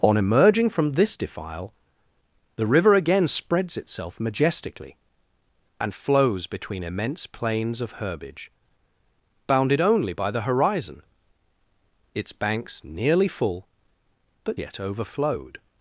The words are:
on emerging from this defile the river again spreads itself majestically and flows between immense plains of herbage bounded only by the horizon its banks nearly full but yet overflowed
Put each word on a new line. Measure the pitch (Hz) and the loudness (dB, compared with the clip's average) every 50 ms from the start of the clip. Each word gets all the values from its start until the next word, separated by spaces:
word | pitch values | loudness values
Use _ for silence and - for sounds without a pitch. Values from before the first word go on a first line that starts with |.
| - | 6
on | 107 104 | 6 4
emerging | 107 98 98 113 127 165 208 202 226 233 226 | 4 4 4 4 6 6 6 6 4 0 0
from | - - 151 151 135 | 0 0 -2 0 2
this | 147 208 220 - | 0 0 0 0
defile | - 104 - - - 78 80 80 82 92 104 _ _ _ _ _ _ _ _ _ _ _ _ _ _ _ _ _ | -6 -8 -8 -6 -12 -10 -8 -8 -8 -10 -10 _ _ _ _ _ _ _ _ _ _ _ _ _ _ _ _ _
the | - 110 | -2 0
river | 107 123 160 180 214 202 | 4 4 6 6 6 6
again | 196 156 151 185 196 180 | 6 4 2 2 4 2
spreads | 143 - - - _ 170 - - 175 - | 2 0 -4 -2 _ 0 0 0 -2 -6
itself | 104 - - - - 85 87 - - | -10 -8 -8 -8 -8 -8 -8 -6 -4
majestically | 113 110 104 - 143 170 170 - - 90 - - 73 67 - _ _ _ _ _ _ _ _ _ _ _ _ _ _ _ _ _ | -4 -4 2 2 2 2 2 -2 -8 -10 -12 -12 -18 -18 -18 _ _ _ _ _ _ _ _ _ _ _ _ _ _ _ _ _
and | 110 107 - | -6 -6 -6
flows | - - - 139 139 139 127 101 92 87 | -6 0 2 4 4 4 4 2 -2 -6
between | - - 92 - - 101 92 87 | -8 -8 -10 -8 -8 -6 -6 -6
immense | 85 90 95 107 123 156 - - | -4 -4 -4 -4 -4 -4 -8 -12
plains | - - - 120 113 110 110 113 113 117 117 | -16 -10 -4 -2 -2 0 0 -2 -2 -4 -4
of | 123 110 - | -6 -8 -6
herbage | - 110 98 87 76 - 69 71 - - - _ _ _ _ _ _ _ _ _ _ _ _ _ _ _ _ _ _ _ | -8 -6 -6 -6 -8 -10 -14 -14 -16 -18 -18 _ _ _ _ _ _ _ _ _ _ _ _ _ _ _ _ _ _ _
bounded | - 135 131 135 131 143 143 | 2 2 2 4 4 2 4
only | 170 196 226 214 131 95 85 | 4 4 4 2 2 -2 -2
by | - 95 101 | -2 -2 -2
the | 107 117 | -2 -2
horizon | 104 131 127 127 147 190 214 180 107 78 67 - _ _ _ _ _ _ _ _ _ _ _ _ _ _ _ _ _ _ _ _ _ _ _ | -2 0 2 2 2 2 0 -2 -6 -8 -14 -18 _ _ _ _ _ _ _ _ _ _ _ _ _ _ _ _ _ _ _ _ _ _ _
its | 107 101 - - | -8 -8 -8 -8
banks | _ 107 104 107 113 117 - - - - | _ -2 -2 -2 -2 -4 -8 -14 -14 -14
nearly | 69 80 85 110 143 160 185 185 | -12 -8 -2 0 2 4 4 2
full | 190 - - 123 104 87 92 - _ _ _ _ _ _ _ _ _ _ _ _ _ _ _ _ | 0 0 -2 -2 -2 -2 -6 -10 _ _ _ _ _ _ _ _ _ _ _ _ _ _ _ _
but | - - - | -8 -6 -6
yet | - - - - | -8 -10 -8 -8
overflowed | 98 98 101 110 107 - - - 143 151 131 78 65 - - - _ _ _ _ | -6 -6 -4 -6 -6 -6 -4 -4 -2 -2 -2 -4 -8 -14 -20 -20 _ _ _ _